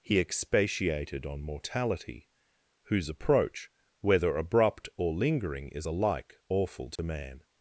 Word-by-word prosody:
He 100 -3 +3
expatiated 75 -5 +1
on 70 0 -8
mortality, 75 0 -4 0.6
whose 100 -7 0
approach, 80 - +2 0.3
whether - - +4
abrupt 110 +7 +3
or 85 -2 0
lingering, 80 - -1
is 75 +4 -7
alike 95 +6 -1
awful 95 -10 -1
to 85 - -6
man. 70 -5 -7
80 Hz, 120 wpm, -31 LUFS, 70-95 Hz, 0.6 s, whether